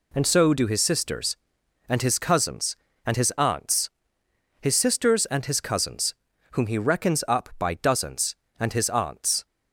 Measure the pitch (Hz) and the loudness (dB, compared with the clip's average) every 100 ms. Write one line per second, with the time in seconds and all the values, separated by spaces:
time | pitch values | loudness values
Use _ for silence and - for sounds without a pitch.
0 | _ 139 139 180 160 139 113 107 - 165 | _ -2 2 6 6 4 2 0 0 -2
1 | - 62 - - _ _ _ _ - 123 | -2 -4 -6 -8 _ _ _ _ -4 0
2 | 127 - - 170 - 60 - - _ _ | 2 0 2 2 2 -4 -6 -8 _ _
3 | - 120 120 - 143 76 - - - _ | -4 0 0 2 0 0 -2 -4 -4 _
4 | _ _ _ _ _ _ 139 - 254 - | _ _ _ _ _ _ -2 2 0 2
5 | 233 226 - 139 131 143 - 95 - 58 | 2 2 0 -2 -2 -4 -2 -2 -2 -4
6 | - - _ _ _ - 110 110 113 165 | -6 -6 _ _ _ -2 0 0 0 0
7 | 185 156 - 123 - - 87 85 135 127 | 0 0 0 -2 -2 -4 -4 0 0 0
8 | 73 65 - - _ _ 113 120 110 120 | -2 -4 -6 -6 _ _ -2 0 0 0
9 | 82 - - - - _ _ | -2 -4 -4 -4 -6 _ _